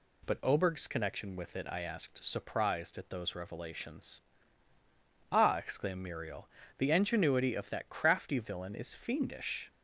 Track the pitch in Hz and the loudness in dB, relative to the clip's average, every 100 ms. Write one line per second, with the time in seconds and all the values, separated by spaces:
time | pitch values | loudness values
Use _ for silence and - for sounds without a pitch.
0 | _ _ - - 123 151 175 160 - 120 | _ _ -4 0 2 4 4 2 -2 0
1 | 101 - 101 90 85 98 82 90 87 82 | -2 -2 -4 -4 -4 -4 -4 -4 -4 -6
2 | - - - 110 - 113 107 87 87 - | -8 -6 -4 -4 -2 2 2 2 -4 -8
3 | - 92 87 87 87 85 82 82 - 78 | -6 -4 -4 -4 -6 -6 -6 -6 -8 -8
4 | - - _ _ _ _ _ _ _ _ | -8 -8 _ _ _ _ _ _ _ _
5 | _ _ - 202 196 87 - - 98 92 | _ _ 2 6 6 4 -2 -2 -2 -2
6 | 92 82 80 73 - - - - 139 170 | -4 -6 -6 -10 -12 -20 -20 0 4 4
7 | 202 226 160 131 127 104 - 104 - - | 4 4 4 4 4 0 -2 -6 -6 2
8 | 160 175 - 135 107 90 92 104 - - | 4 4 2 -2 0 -6 -4 -4 -4 -4
9 | - 277 - 65 - - - _ | -2 0 0 -2 -4 -4 -8 _